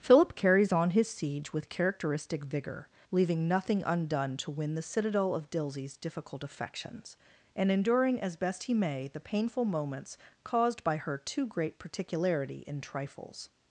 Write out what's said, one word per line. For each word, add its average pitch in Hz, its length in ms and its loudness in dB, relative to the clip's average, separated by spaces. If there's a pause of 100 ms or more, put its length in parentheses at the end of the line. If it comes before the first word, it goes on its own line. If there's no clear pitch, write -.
Philip 285 320 10
carries 190 400 6
on 170 180 4
his 220 160 4
siege 143 460 -6
with 156 160 -4
characteristic 160 760 -2
vigor, 143 460 -8 (220)
leaving 170 360 2
nothing 190 380 0
undone 151 520 0
to - 140 -8
win 151 220 -4
the 160 80 -4
citadel 202 540 0
of 156 160 -6
Dilsey's 139 440 -6
difficult - 480 -10
affections, - 760 -12 (380)
and 196 160 2
enduring 240 480 2
as 180 160 -4
best 180 280 -4
he 254 100 -2
may 143 400 -2
the 151 60 -8
painful 226 460 -2
moments 147 520 -4 (260)
caused 233 400 0
by 156 140 0
her 147 220 -4
too - 260 -4
great 170 320 -4
particularity 156 880 -2
in 143 160 -6
trifles. - 680 -12 (180)